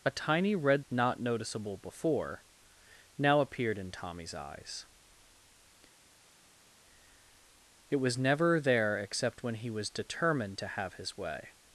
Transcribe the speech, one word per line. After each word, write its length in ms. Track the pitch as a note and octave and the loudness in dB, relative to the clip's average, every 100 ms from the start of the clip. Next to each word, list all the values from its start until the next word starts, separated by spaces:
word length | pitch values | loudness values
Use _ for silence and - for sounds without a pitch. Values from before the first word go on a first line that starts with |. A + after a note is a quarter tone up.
A 60 | C3+ | -2
tiny 440 | - - D#3+ G3 | -2 2 2 4
red 300 | G3+ C#3 C#3+ C#3 | 2 4 4 2
not 320 | B2 B2 - | 2 2 2
noticeable 560 | A#2+ A#2 A2 A2+ G#2 G2 | 0 -2 -2 -6 -6 -6
before, 680 | F#2 - E3 B2+ C#2+ - - - - - - - - - | -10 -2 0 2 -2 -8 -14 -20 -20 -20 -20 -20 -16 0
now 220 | C#3+ D3 | 4 4
appeared 360 | C3+ - A#2 G#2 | 4 -2 -2 -2
in 140 | F#2 | -6
Tommy's 420 | - F2+ E2+ E2+ | -10 -10 -10 -10
eyes. 540 | D#2+ C#2+ - - - - - - - - - - - - - - - - - - - - - - - - - - - - - - - - - - | -10 -10 -12 -12 -14 -14 -20 -20 -20 -20 -20 -20 -20 -20 -20 -20 -20 -20 -20 -20 -20 -20 -20 -20 -20 -20 -20 -20 -20 -20 -20 -20 -20 -20 -20 -2
It 80 | C#3+ | 0
was 200 | C3 A#2+ | 2 2
never 420 | C3 D3 E3+ E3 | 2 4 4 4
there 380 | C3+ B2 G#2+ G2+ | 4 4 4 0
except 460 | G2+ - B2 - | -4 -2 -2 -2
when 120 | A#2+ | -6
he 140 | A2+ A#2+ | -4 -4
was 200 | G#2+ G#2 | -4 -4
determined 680 | - G#2 - E3+ D3 G2+ G2 | -6 -6 -2 0 2 -2 -6
to 80 | G2+ | -6
have 280 | - F#2+ | -4 -6
his 220 | - F#2 - | -6 -12 -6
way. 320 | F2 C#2+ - - - | -6 -6 -12 -20 -20